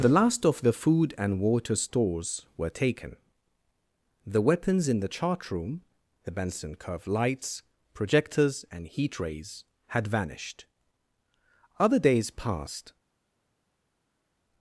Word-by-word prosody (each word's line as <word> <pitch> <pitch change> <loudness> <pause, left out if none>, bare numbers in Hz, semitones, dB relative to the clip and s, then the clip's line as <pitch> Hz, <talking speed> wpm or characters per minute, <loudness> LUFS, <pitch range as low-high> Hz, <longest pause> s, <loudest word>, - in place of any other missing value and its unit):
The 120 - +7
last 225 - +5
of 155 - +3
the 120 -2 +5
food 155 +5 +3
and 100 -2 -1
water 115 +1 +2
stores 105 -6 -1
were 85 - -3
taken. 125 +6 -3 1.1
The 105 +1 +2
weapons 175 - +3
in 115 -6 +2
the 95 - -3
chart 175 +1 -3
room 110 - -5 0.4
the - - -9
Benson 90 -3 -6
curve 85 -2 -10
lights, 120 +6 -1 0.3
projectors 145 +3 +2
and 85 -1 -12
heat 140 - -4
rays 80 +5 -8 0.2
had 120 -3 -1
vanished! 105 -8 -5 1.1
Other 220 +7 +5
days 125 - +4
passed - - -7
115 Hz, 120 wpm, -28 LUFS, 95-145 Hz, 1.1 s, The